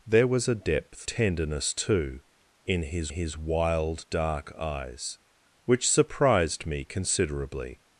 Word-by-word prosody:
There 115 +3 +6
was 125 -1 +1
a 125 - +3
depth 100 - -3
tenderness 80 -9 0
too 65 0 0 0.4
in 90 -3 0
his 80 -1 -5
his 80 +1 -5
wild 80 0 -1
dark 80 -3 -2
eyes 70 -6 -6 0.5
which 125 0 +4
surprised 135 - +4
me 75 -4 -4
considerably. 70 -6 -2
80 Hz, 120 wpm, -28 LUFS, 75-100 Hz, 0.5 s, There